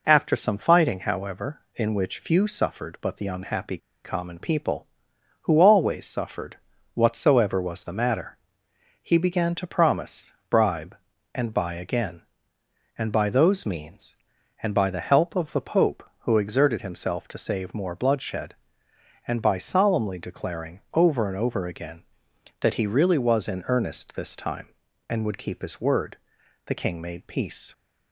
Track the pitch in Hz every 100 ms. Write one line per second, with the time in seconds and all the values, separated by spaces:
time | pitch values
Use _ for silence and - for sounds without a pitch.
0 | - 151 - 123 - 101 - 175 151 95
1 | - 95 98 95 113 156 _ - 110 104
2 | 92 - - 165 208 - 82 - 80 -
3 | 101 - 101 90 92 98 - 90 _ _
4 | - 90 90 85 - 156 - 73 _ _
5 | _ _ _ _ - 151 190 208 120 -
6 | - - 90 - - - _ _ _ -
7 | 113 - 151 131 104 95 90 85 - 98
8 | 123 98 - _ _ _ _ _ _ _
9 | - 170 175 175 170 170 175 - 160 92
10 | 71 - - _ _ 113 107 82 82 -
11 | _ _ _ - 117 107 87 87 90 120
12 | 98 85 _ _ _ _ _ _ _ -
13 | 110 107 104 120 165 196 - 85 78 95
14 | - - _ _ _ _ 107 101 98 92
15 | - 143 170 190 156 139 - 202 127 -
16 | - _ - 110 104 117 143 104 101 87
17 | 95 87 - - - 98 92 110 95 87
18 | 131 139 - - 76 - _ _ _ _
19 | _ _ - 120 110 95 - 185 202 165
20 | 107 90 87 - 95 85 80 92 _ 156
21 | 175 135 104 95 120 113 90 87 - 82
22 | _ _ _ _ - _ 117 - 104 117
23 | 180 165 120 113 101 92 - 127 90 -
24 | - - 85 - - 71 - _ _ _
25 | - 117 107 104 - 90 - - 131 123
26 | 78 - _ _ _ _ - 123 110 85
27 | 85 87 - 139 95 - - - _ _
28 | _